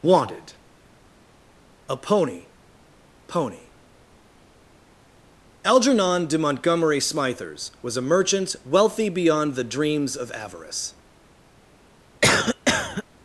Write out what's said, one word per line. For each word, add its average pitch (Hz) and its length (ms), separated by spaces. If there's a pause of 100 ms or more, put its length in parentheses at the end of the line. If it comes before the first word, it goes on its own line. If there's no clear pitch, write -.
WANTED, 156 500 (1300)
A 131 80
PONY 156 540 (760)
PONY - 440 (1900)
Algernon 208 640
de 156 140
Montgomery 156 600
Smythers 123 720 (140)
was 120 120
a 127 60
merchant, 185 540 (100)
wealthy 208 440
beyond 156 440
the 127 100
dreams 143 520
of 120 160
avarice. 92 640 (2250)